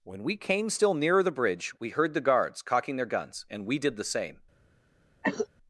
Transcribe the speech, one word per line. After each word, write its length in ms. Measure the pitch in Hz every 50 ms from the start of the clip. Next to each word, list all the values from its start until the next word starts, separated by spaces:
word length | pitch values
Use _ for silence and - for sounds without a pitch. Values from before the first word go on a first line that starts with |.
| _
"When 200 | 92 95 95 107
we 120 | 151 214
came 360 | 208 - - 190 202 220 220
still 240 | - - 208 202 185
nearer 260 | 147 147 165 180 196
the 100 | 185 185
bridge 420 | 147 127 123 104 90 87 - - - _
we 100 | 117 113
heard 260 | 92 135 160 165 151
the 60 | 160
guards 420 | 123 135 131 117 90 73 - - -
cocking 320 | - 123 123 - - 135
their 100 | 131 123
guns, 400 | 107 - 98 78 67 - - - -
and 160 | 104 104 98
we 100 | 101 135
did 200 | 151 143 143 117
the 60 | 104 101
same. 380 | - - 117 95 82 - - - _ _ _ _ _ _ _ _ _ _ _ _ _ _ _ - - - - 440 _ _ _ _